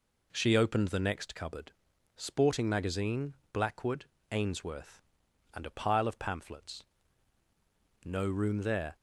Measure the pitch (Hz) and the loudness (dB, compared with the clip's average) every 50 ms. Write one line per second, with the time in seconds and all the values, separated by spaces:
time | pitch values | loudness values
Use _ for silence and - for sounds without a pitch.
0 | _ _ _ _ _ _ - - - 113 110 110 117 110 - 110 104 92 - 95 | _ _ _ _ _ _ -6 0 4 6 6 6 6 4 4 0 2 2 0 0
1 | 95 98 104 - - - - - 85 80 78 71 71 - _ _ _ _ _ _ | 2 0 0 -2 -8 -12 -8 -8 -8 -8 -8 -10 -12 -14 _ _ _ _ _ _
2 | _ _ _ - - - _ - 139 147 135 - 120 107 104 104 92 95 85 101 | _ _ _ -12 -12 -4 _ 4 4 4 4 2 0 2 2 2 0 0 -2 0
3 | 101 107 117 131 139 143 139 _ _ _ - 101 107 - - - - 123 127 147 | 0 0 -2 -2 -4 -6 -8 _ _ _ 0 0 0 0 -2 -4 -2 -2 -2 -4
4 | - _ _ _ _ _ 113 107 104 98 90 - - 87 76 69 67 - - - | -8 _ _ _ _ _ -2 0 0 0 -2 -4 -6 -6 -8 -8 -12 -14 -20 -20
5 | _ _ _ _ _ _ _ _ _ _ - 87 80 78 _ - - 107 107 110 | _ _ _ _ _ _ _ _ _ _ -12 -10 -10 -10 _ -2 0 4 4 4
6 | 113 113 - _ - 101 92 80 - - - 71 - - - - - _ _ _ | 4 2 -2 _ -4 -4 -4 -4 -8 -12 -16 -14 -12 -14 -14 -14 -16 _ _ _
7 | _ _ _ _ _ _ _ _ _ _ _ _ _ _ _ _ _ _ _ _ | _ _ _ _ _ _ _ _ _ _ _ _ _ _ _ _ _ _ _ _
8 | - 87 90 95 98 98 95 98 104 104 104 104 98 110 110 98 80 76 - _ | -10 -4 -2 0 0 0 0 2 0 2 0 0 0 0 0 0 -2 -4 -6 _